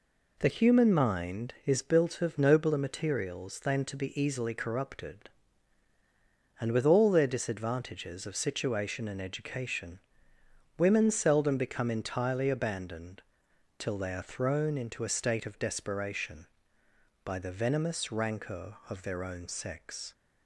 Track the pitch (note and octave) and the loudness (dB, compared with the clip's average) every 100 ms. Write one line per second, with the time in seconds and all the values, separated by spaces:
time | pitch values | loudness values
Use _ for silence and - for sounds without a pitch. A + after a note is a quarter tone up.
0 | _ _ _ _ C#3+ - A3+ B3 A#3 E3+ | _ _ _ _ 0 6 6 8 8 6
1 | B2 F#2 F2 F#2+ A#2+ - - B2+ - E3 | 4 2 -2 -6 -10 -6 -2 -2 4 4
2 | E3+ - E3+ - C#3 D#3 D#3 D3 C#3 - | 4 -2 -4 2 6 6 6 0 -2 -4
3 | D#3 C3 F#2+ F2+ F#2 - C#3+ C#3 C3+ C#3 | -2 -2 -2 -6 -10 -6 -2 -2 -2 -4
4 | C3+ C#3+ C#3+ C3 A#2 A2+ A#2 A#2 C3+ - | -6 -2 -2 -2 -4 -4 -4 -4 -6 -10
5 | D#2 F#2+ - _ _ _ _ _ _ _ | -12 -14 -20 _ _ _ _ _ _ _
6 | _ _ _ _ _ - A2+ A#2+ C3+ F#3 | _ _ _ _ _ -6 0 4 6 8
7 | A3 F3 C#3 B2 - G#2 A2+ B2 - - | 8 6 4 0 -4 -4 -4 -4 -6 -10
8 | - F2+ G2+ - D3 - C#3 G#2+ G#2 - | -10 -10 -8 -4 -4 -2 -2 -2 -4 -6
9 | A2 G2 F#2 - - B2+ B2+ - F2 F2+ | -6 -6 -8 -10 -10 -8 -6 -8 -8 -16
10 | _ _ _ _ _ - _ - F3 A3 | _ _ _ _ _ -20 _ 2 4 6
11 | A3 - D#3+ D3 C#3+ C3+ B2+ - A#2+ A2+ | 4 4 4 4 4 0 -2 -2 0 -2
12 | - - B2 B2+ C3+ B2 A#2 F#2+ F2+ E2 | -2 -2 -2 0 0 0 -2 -4 -8 -12
13 | F2 F#2+ _ _ _ _ _ _ - G2+ | -14 -18 _ _ _ _ _ _ -6 -4
14 | F#2+ F#2 - - C3 D3 D3+ C#3+ A#2 - | -4 -6 -8 -4 0 0 -2 -4 -6 -6
15 | A2+ - B2 A2+ G#2+ - A2 - - G2+ | -4 -2 -2 -2 -4 -6 -6 -4 -6 -6
16 | G2+ G2+ - E2 E2+ _ _ _ _ _ | -6 -6 -8 -12 -20 _ _ _ _ _
17 | _ _ - F#2 F#2 F#2 A#2 D3+ E3 E3 | _ _ -8 -6 -6 -2 0 0 -2 -4
18 | - A2 A2 G#2+ - F2+ F2+ - - F#2+ | -6 -2 -2 -2 -6 -10 -10 -16 -12 -10
19 | G2 F2+ F#2 F2+ F2 - G2+ D#2+ - - | -6 -6 -6 -8 -10 -10 -10 -12 -12 -14
20 | - _ _ _ | -14 _ _ _